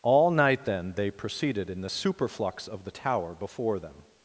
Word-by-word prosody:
All 145 +8 +7
night, 140 -4 +5
then, 95 -1 -2
they 100 +1 -1
proceeded 100 - -3
in 95 0 -7
the 95 - -6
superflux 190 - -2
of - - -11
the - - -10
tower 85 0 -2
before 100 +3 -3
them. 75 -3 -16
100 Hz, 185 wpm, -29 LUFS, 95-135 Hz, -, All